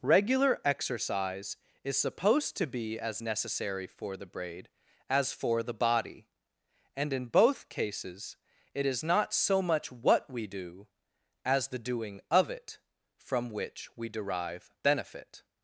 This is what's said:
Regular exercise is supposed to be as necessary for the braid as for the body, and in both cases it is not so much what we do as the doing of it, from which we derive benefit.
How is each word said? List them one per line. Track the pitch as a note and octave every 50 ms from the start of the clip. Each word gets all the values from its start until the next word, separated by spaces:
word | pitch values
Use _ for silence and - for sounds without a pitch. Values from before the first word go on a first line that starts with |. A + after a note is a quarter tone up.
Regular | - B2+ D#3 G3 G3+ G#3 C4 C4 C4+ C#4 - - -
exercise | C#3+ - - - - B2 A2 - - G#2+ G2 F#2+ F#2+ F#2 G2 G2+ - - _ _ _ _ _ _
is | C#3 C3+
supposed | - - C3+ - - - G#3 B3 D4+ D4 - -
to | - E3
be | C3+ A#2 B2 A2+ A2 A2 A2
as | A2+ A2+ G#2+ -
necessary | A#2 A2+ G#2+ - - G#2+ - - A2 G2+ G2 F#2+ F#2+
for | F2+ - - A2 G2+ F#2+
the | F#2 G2
braid | F#2 - F#2+ F2+ F2 E2+ F2+ G2+ - _ _ _ _ _ _ _ _
as | C3 C#3 C3+ -
for | - - - B2 A#2 A#2
the | A2+ A#2+ A2+
body, | G#2+ A#2+ A#2 A#2+ A2+ G2+ F#2+ D#2 - _ _ _ _ _ _ _ _ _ _ _ _ _ _ _
and | C#3 D3 D3
in | C3+ C3 B2+
both | A#2+ - F3+ A3 C4+ C4+ - -
cases | _ - C#3+ A#2 G#2 - - - F#2+ F2 G2 - - - _ _ _ _ _ _ _ _
it | C#3 C#3
is | C#3 B2+ A#2+ -
not | D#3+ F3 G3+ G#3+ - -
so | - - - G3 F#3+
much | F#3 F3 E3 D3+ - -
what | C3 A#2+ A#2 D#3+ A3+ G#3+ - -
we | B2+ A#2+ A2
do | G2 G2+ G2 F2+ F2 F2 F#2+ G#2 _ _ _ _ _ _ _ _ _ _ _ _
as | B2+ C3+ C#3 B2
the | - B2+
doing | A#2+ A2 B2 B2 A#2 A2+ G#2 G2 G2 _ _
of | D3+ F#3 E3+ A#2
it, | F#2+ - _ - - _ _ _ _ _ _ _ _
from | _ - - C3 B2 B2 A#2+
which | G#2+ G#2 F#2+ D#2 _ - - - _
we | A#2 A#2
derive | A2+ G#2+ A2 G2+ G2 F#2 F2+ F2 E2+ F2 F2+ - - _ _
benefit. | - C#3+ D3 C3 F#2+ - - C#2+ B1+ _ - - _ _ _ _